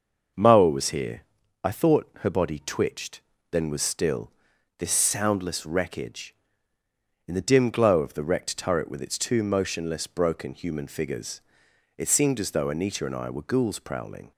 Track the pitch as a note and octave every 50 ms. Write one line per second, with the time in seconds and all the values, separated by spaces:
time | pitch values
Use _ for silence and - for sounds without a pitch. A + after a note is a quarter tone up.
0 | _ _ _ _ _ _ _ - G2+ A#2 A#2 G#2+ F#2 E2 C#2+ C2+ - - - D2
1 | B1+ A#1 A1+ - - _ _ _ _ _ _ _ - F#2 G2+ - - E3 D#3 B2
2 | - _ _ - - G2+ E2 F#2+ F2 D2+ D2+ C#2+ _ - - - F2+ C2+ - -
3 | - - - - _ _ _ _ _ _ - E2+ D#2+ D2+ D2 C#2+ - - - -
4 | F#2 D#2+ C2+ A#1 A1 - _ _ _ _ _ _ _ _ _ _ F2 E2+ - -
5 | - - - G#2+ G#2 G#2+ G#2 G2 F2+ F2+ D#2+ - - D#2+ D#2+ F#2 F2 E2 - -
6 | C2 A#1 - - - - _ _ _ _ _ _ _ _ _ _ _ _ _ _
7 | _ _ _ _ _ - E2+ F#2 F2+ - C3+ C3 B2+ A#2 - A#2 A#2 G#2+ F#2 D#2+
8 | C#2+ C2 - E2 D2 D2+ F2+ - - - - - - F#2 F2+ D#2+ - - - C#2+
9 | - - - - - - B2 A#2 G#2+ G2+ G2 G2 F#2+ - - F2 E2 E2 D#2 D#2
10 | - - _ - F2 E2 D#2+ - - C2+ C2+ - - F2 D#2 D2+ C#2+ C#2 - -
11 | D#2 C#2 C#2 A1+ A1 - - - _ _ _ _ _ _ _ _ _ _ _ -
12 | D#2+ - - - D3 C#3 C3+ A2+ F#2+ - - D#2+ C#2+ C#2+ D2 D#2+ F#2+ G2+ - -
13 | D#2 C#2 C2+ B1 B1 B1 B1 D2 D#2 - B2 C3 B2 G#2+ - - _ - C#2 B1+
14 | A1 G#1 G1+ G1+ G1+ G#1+ _